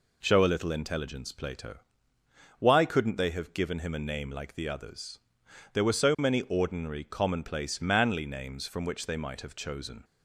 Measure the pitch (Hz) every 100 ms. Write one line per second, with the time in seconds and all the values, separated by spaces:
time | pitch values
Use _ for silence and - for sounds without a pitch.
0 | _ _ - 101 92 85 85 78 78 80
1 | 69 71 64 - 71 64 57 - _ _
2 | _ _ _ _ - _ 117 147 160 139
3 | 113 92 90 85 80 - 85 85 87 78
4 | 73 73 69 69 71 - 78 69 53 -
5 | - - _ _ _ - - 104 107 113
6 | 139 147 139 127 - 90 90 87 80 73
7 | 76 - 98 85 80 78 73 - 87 104
8 | 120 87 73 67 65 67 - 87 87 -
9 | - 80 73 65 78 - - 69 67 57
10 | - _